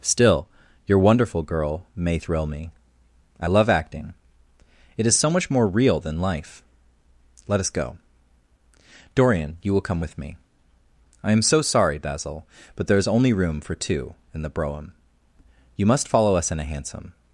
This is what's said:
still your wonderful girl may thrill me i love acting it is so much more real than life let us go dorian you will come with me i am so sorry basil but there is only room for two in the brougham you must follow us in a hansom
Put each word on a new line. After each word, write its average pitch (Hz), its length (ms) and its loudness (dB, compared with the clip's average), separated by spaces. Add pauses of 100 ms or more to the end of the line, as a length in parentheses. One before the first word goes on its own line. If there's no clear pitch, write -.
still 101 460 2 (400)
your 98 100 4
wonderful 104 460 4
girl 78 420 -4 (100)
may 87 220 -2
thrill 78 300 -2
me 78 240 -10 (680)
i 85 100 -4
love 104 200 4
acting 78 460 -2 (800)
it 113 120 0
is 113 100 2
so 151 140 0
much 180 180 -2
more 123 180 2
real 98 320 2
than 80 220 -6
life 92 420 -6 (840)
let 101 120 0
us 92 120 -4
go 67 260 -6 (1160)
dorian 85 480 2
you 98 100 0
will 98 80 2
come 85 200 -4
with 80 200 -6
me 71 180 -12 (840)
i 104 80 -2
am 110 120 4
so 156 180 2
sorry 87 380 2
basil 73 460 -8 (300)
but - 140 -6
there 101 80 4
is 95 100 2
only 120 260 4
room 85 280 0
for 82 140 -8
two 69 400 -6 (180)
in 78 100 -8
the 76 60 -8
brougham 73 440 -6 (840)
you 101 100 2
must 113 220 2
follow 107 260 4
us 85 160 0
in 80 80 -4
a 73 60 -6
hansom 73 500 -12 (180)